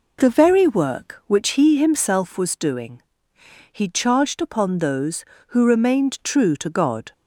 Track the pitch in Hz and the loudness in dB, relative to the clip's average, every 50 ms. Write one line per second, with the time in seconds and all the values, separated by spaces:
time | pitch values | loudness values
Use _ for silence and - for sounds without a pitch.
0 | _ _ _ - - 254 226 - 302 349 370 392 381 311 214 196 151 135 123 - | _ _ _ 2 2 2 6 4 4 4 4 4 2 2 2 0 -2 -2 -4 -8
1 | - - - - _ _ 202 202 - - - 277 285 311 302 269 302 320 311 - | -12 -18 -20 -20 _ _ 0 0 0 -2 0 2 4 4 4 4 2 0 0 0
2 | - - 190 190 180 - - - 185 175 - _ - 151 127 123 117 113 123 123 | -2 -2 0 -2 -2 -4 -6 -6 -6 -6 -6 _ -4 -4 -4 -4 -10 -12 -16 -20
3 | _ _ _ _ _ _ _ _ _ - - - - _ _ - 208 180 - - | _ _ _ _ _ _ _ _ _ -20 -20 -20 -20 _ _ -6 -6 -4 -4 -4
4 | - 247 247 262 285 - - - 339 - - 226 202 185 185 175 165 143 135 131 | -2 0 0 0 0 -2 -4 -8 -8 -6 -4 -4 -2 -2 -2 -2 -2 -2 -2 -2
5 | 139 156 165 - - _ - _ _ _ - 247 240 240 240 226 226 247 262 277 | -4 -6 -6 -10 -14 _ -20 _ _ _ 0 0 2 2 2 2 2 0 0 0
6 | 269 269 - - _ - - 294 240 175 147 - - 156 156 190 170 131 113 113 | 0 -2 -4 -6 _ -2 0 0 2 2 0 -2 -6 -6 -2 -2 -2 -2 -2 -6
7 | - - _ _ _ | -10 -16 _ _ _